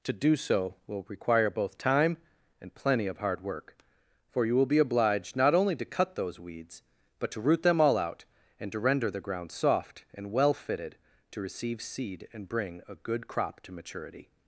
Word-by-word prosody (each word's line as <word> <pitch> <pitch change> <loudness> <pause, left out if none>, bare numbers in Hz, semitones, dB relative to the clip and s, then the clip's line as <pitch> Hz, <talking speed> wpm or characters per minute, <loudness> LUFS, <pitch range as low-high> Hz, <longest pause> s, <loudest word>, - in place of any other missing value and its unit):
To 130 - -2
do 155 +4 +4
so 95 -10 -1
will 100 -3 -7
require 110 +1 +3
both 95 +1 -4
time 150 +5 +3 0.4
and - - -15
plenty 130 -6 +1
of 95 - -5
hard - - -2
work, - - -8 0.5
for 120 -2 +1
you 115 +2 +1
will 135 +1 +6
be 145 +3 +3
obliged 115 -9 +2
not 130 +3 +5
only 185 +1 +4
to - - -6
cut 185 0 -1
those 90 - -4
weeds, 85 -1 -14 0.4
but - - -3
to - - -7
root 160 +7 +3
them 175 -2 +5
all 150 -2 +6
out 85 - -4 0.4
and 100 - -7
to 110 - -4
render 130 +1 +2
the 100 - -6
ground 90 -4 -6
soft - - 0
and 100 0 -10
well 140 +5 +4
fitted - - -7 0.4
to - - -7
receive 115 +4 -5
seed 100 -10 -7
and 105 -5 -12
bring 95 -7 -4
a - - -12
good 115 +1 -5
crop - - -4
to - - -17
maturity. 85 -2 -12
115 Hz, 200 wpm, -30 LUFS, 100-140 Hz, 0.5 s, will